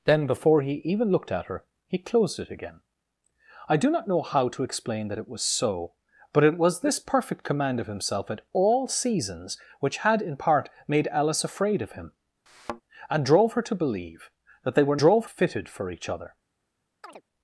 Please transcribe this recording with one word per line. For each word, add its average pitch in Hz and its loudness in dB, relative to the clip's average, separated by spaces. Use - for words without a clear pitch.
Then, 151 4
before 147 4
he 139 -4
even 208 0
looked - 0
at 87 -2
her, 90 -8
he 185 -4
closed 196 0
it 90 -8
again. 82 -12
I 156 4
do 247 4
not 320 -2
know 180 2
how 131 2
to 131 -4
explain 110 -4
that 101 -4
it - -10
was 107 -10
so; 92 -2
but 147 4
it 151 6
was 170 2
this 294 -2
perfect - -2
command 135 -2
of 95 -6
himself 101 -6
at 107 -8
all 226 2
seasons 95 -4
which 139 -2
had 214 0
in 151 -6
part 151 0
made 147 0
Alice 151 -2
afraid 196 -2
of 101 -8
him, 87 -14
and 147 0
drove 196 6
her 233 -2
to - -4
believe 95 -6
that 127 -2
they 147 6
were 143 2
drove 202 6
fitted 110 -4
for 92 -8
each - -10
other. 87 -8